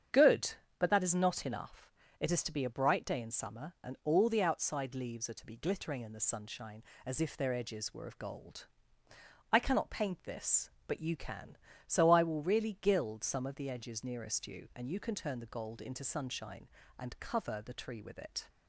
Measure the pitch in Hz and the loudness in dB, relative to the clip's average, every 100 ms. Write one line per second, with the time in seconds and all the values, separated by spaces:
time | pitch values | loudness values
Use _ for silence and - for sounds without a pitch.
0 | _ 254 294 135 - - _ _ 175 202 | _ 8 10 8 0 -8 _ _ 2 2
1 | 180 180 185 - 139 101 - - - _ | 2 4 2 2 -4 -6 -8 -14 -20 _
2 | - _ 147 170 - 151 127 127 135 175 | -20 _ 0 0 0 -2 -2 2 4 4
3 | 123 143 113 - 107 110 151 - - 131 | 0 -4 -4 -6 -6 -8 -12 -10 -12 -6
4 | 151 165 226 220 175 - - 147 135 131 | 4 6 6 4 2 0 -2 -4 -4 -4
5 | 123 117 - 113 - 117 170 196 - 135 | -6 -6 -8 -10 -12 -4 -2 -2 -4 -6
6 | 113 107 - 110 104 - 110 107 - - | -6 -4 -4 -4 -8 -10 -10 -12 -16 -10
7 | - 127 160 - 135 123 120 110 110 113 | -6 -2 -2 0 0 0 -2 -6 -8 -8
8 | 110 - 104 - - - - _ _ _ | -10 -8 -8 -8 -12 -18 -18 _ _ _
9 | _ - - - _ 247 - 254 - - | _ -20 -20 -20 _ 2 4 2 0 -2
10 | 202 180 - - - - - - - 147 | -2 -2 -8 -8 0 0 -2 -18 -6 -2
11 | 156 165 - 98 - 143 - - - - | -2 -2 -4 -8 -12 -20 -20 -20 -2 6
12 | 165 170 170 156 156 220 220 190 202 190 | 8 8 6 0 2 2 0 0 4 4
13 | 113 107 - 135 131 139 139 123 120 110 | 2 -4 -4 -2 -4 -4 -6 -6 -6 -6
14 | 127 120 113 - - 92 - - 123 196 | -6 -6 -4 -6 -6 -12 -12 -8 -6 -4
15 | - 208 160 127 113 120 110 113 113 131 | -4 -4 -4 -6 -6 -6 -6 -8 -8 -8
16 | 135 147 127 - - - - - - - | -6 -4 -4 -6 -8 -12 -16 -20 -20 -10
17 | 127 - - 233 - 107 107 120 - 117 | -10 -8 -2 -2 -2 -6 -6 -10 -8 -8
18 | 101 - - - - _ | -10 -12 -10 -10 -12 _